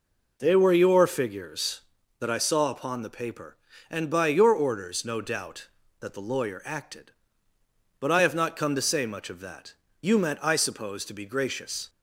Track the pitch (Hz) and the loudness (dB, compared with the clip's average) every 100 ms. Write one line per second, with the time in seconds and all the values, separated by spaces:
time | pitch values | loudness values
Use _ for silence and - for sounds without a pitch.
0 | _ _ _ _ 143 190 190 175 185 185 | _ _ _ _ 4 6 6 6 6 6
1 | 175 - 120 98 85 80 - - _ _ | 6 2 -4 -4 -12 -8 -8 -8 _ _
2 | _ _ 117 117 - 156 147 117 131 123 | _ _ -4 -2 0 2 0 -2 -8 -8
3 | 107 - 120 110 78 _ _ - _ 165 | -10 -8 -10 -10 -18 _ _ -20 _ -6
4 | 160 170 160 147 226 208 139 107 90 87 | -2 0 2 6 6 6 0 -2 -6 -8
5 | 117 113 110 110 90 - - _ _ _ | -6 -6 -4 -6 -8 -16 -20 _ _ _
6 | 104 - 101 131 113 90 127 151 - - | -12 -10 -6 -4 -4 -6 -10 -10 -10 -20
7 | - _ _ _ _ _ _ _ _ _ | -20 _ _ _ _ _ _ _ _ _
8 | 139 175 175 156 165 - 151 135 - 156 | 0 4 4 2 -2 -2 -2 0 0 -2
9 | 117 98 - 87 92 78 - _ _ _ | -2 -6 -12 -14 -14 -16 -20 _ _ _
10 | 170 220 165 143 151 160 - 113 107 98 | 2 2 2 -2 0 0 -2 -4 -10 -10
11 | - 104 101 131 131 - 127 - - _ | -12 -12 -8 -4 -4 -6 -8 -10 -12 _